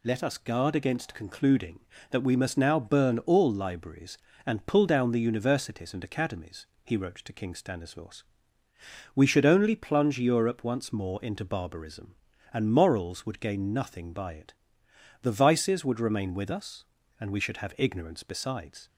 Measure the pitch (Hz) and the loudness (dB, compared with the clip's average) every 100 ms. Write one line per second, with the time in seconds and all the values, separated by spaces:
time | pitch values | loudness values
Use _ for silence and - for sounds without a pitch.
0 | 117 127 170 - - 117 139 151 135 123 | -2 -2 -2 -6 -2 0 2 2 0 -2
1 | - - 104 - 139 135 87 82 _ - | -6 -12 -12 2 4 4 2 -14 _ -20
2 | - 127 131 131 131 - 135 156 113 143 | -4 0 2 2 2 2 4 2 2 4
3 | 131 117 - 180 156 101 95 87 82 80 | 4 2 4 4 6 2 -4 -6 -10 -16
4 | 82 - _ - - 113 - 202 196 143 | -16 -18 _ -10 -6 -4 2 2 4 2
5 | 123 120 113 110 117 139 - - 85 92 | 2 2 0 0 2 0 -2 -12 -12 -12
6 | - - 160 90 80 - - _ - 110 | -10 -6 -6 -6 -14 -20 -20 _ -4 -4
7 | 92 - - - 92 87 - 90 85 - | -4 -10 -20 -12 -10 -10 -10 -12 -12 -16
8 | 85 - _ _ _ _ _ _ - - | -18 -20 _ _ _ _ _ _ -20 -20
9 | - - 139 147 143 185 214 214 - 147 | -6 4 6 6 6 6 4 -2 0 2
10 | 147 127 123 120 113 120 120 123 - 107 | 2 2 2 2 0 -2 -6 -6 -6 -6
11 | 95 95 120 101 95 98 90 85 78 - | -4 -6 -6 -8 -6 -6 -6 -10 -12 -16
12 | - - _ _ _ 117 107 123 185 113 | -20 -20 _ _ _ -2 2 4 6 4
13 | 87 90 - 101 110 101 98 120 127 - | -2 -8 -10 -6 -6 -4 -4 -4 -6 -10
14 | 85 87 92 78 - _ _ _ _ _ | -12 -8 -10 -12 -20 _ _ _ _ _
15 | - _ 127 104 139 160 - 185 139 113 | -20 _ -4 6 6 6 0 0 0 0
16 | 113 107 95 92 101 185 - - _ _ | 0 0 -2 -4 -4 -6 -8 -16 _ _
17 | _ _ - 101 - - 98 - 135 95 | _ _ -4 -2 -4 -6 -8 -2 -2 -2
18 | 82 80 - - 135 127 78 - - | -10 -14 -10 -8 -6 -8 -10 -20 -20